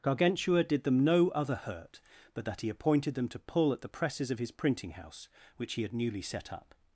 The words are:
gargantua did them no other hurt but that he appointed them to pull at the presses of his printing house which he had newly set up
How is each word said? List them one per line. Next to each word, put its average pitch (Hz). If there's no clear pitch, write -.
gargantua 175
did 147
them 131
no 175
other 143
hurt -
but 117
that 104
he 113
appointed 147
them 123
to -
pull 156
at 120
the -
presses 135
of 113
his 117
printing 117
house -
which -
he 117
had 98
newly 113
set -
up -